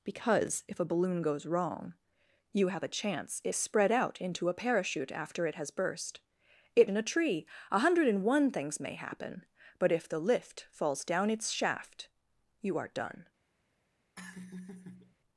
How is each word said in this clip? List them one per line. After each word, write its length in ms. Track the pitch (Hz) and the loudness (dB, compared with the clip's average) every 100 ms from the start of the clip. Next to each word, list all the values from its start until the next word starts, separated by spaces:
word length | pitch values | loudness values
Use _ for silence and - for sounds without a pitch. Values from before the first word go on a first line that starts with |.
Because 600 | - - - 202 - - - | -8 -4 2 4 4 -4 -6
if 120 | 202 | -4
a 60 | |
balloon 360 | 170 170 185 175 | 0 2 2 2
goes 240 | 156 147 | 0 -2
wrong 500 | 147 175 170 - 175 - _ _ _ _ _ | -2 0 0 -4 -10 -16 _ _ _ _ _
you 140 | 196 185 | 2 2
have 160 | 190 | 0
a 40 | - | -4
chance, 520 | - 208 143 - - | -4 -4 -4 -6 -4
it 100 | 185 | -4
spread 420 | - - 220 196 | -4 0 2 4
out 300 | 240 196 - | 4 0 -4
into 260 | 185 170 175 | -6 -2 -2
a 60 | |
parachute 580 | 175 240 226 180 160 131 | 0 0 0 0 -4 -6
after 340 | - 151 - 165 | -6 -8 -2 -2
it 100 | 170 | -2
has 140 | 143 | -6
burst, 520 | - 180 151 - - _ _ _ _ _ | -2 -4 -4 -10 -12 _ _ _ _ _
it 160 | - - | 6 6
in 80 | |
a 80 | 202 | 4
tree, 420 | 220 330 320 165 - - - | 0 0 2 0 -6 -20 0
a 60 | 196 | 4
hundred 280 | 302 339 277 | 6 6 4
and 160 | 196 | 4
one 260 | 196 294 277 | 4 4 4
things 300 | - 143 - | 2 -4 -6
may 160 | 139 | -6
happen, 500 | - - - - - - _ - _ | -8 -10 -8 -10 -10 -16 _ -20 _
but 120 | 180 | 2
if 160 | 165 - | 2 0
the 120 | 160 | -4
lift 480 | 180 247 - - - | 2 2 0 -18 -20
falls 320 | - 151 139 | -2 -2 -2
down 280 | - 170 208 | -2 0 0
its 180 | 220 - | -2 -4
shaft 600 | - 185 - - - - _ _ _ _ _ | 0 0 -2 -8 -18 -20 _ _ _ _ _
you 160 | 196 156 | -4 -4
are 140 | 120 | -4
done. 360 | - 107 - - _ _ _ _ _ _ _ _ - 185 - - 185 185 190 180 - - _ _ | -6 -6 -8 -20 _ _ _ _ _ _ _ _ -18 -16 -14 -14 -14 -14 -16 -18 -20 -20 _ _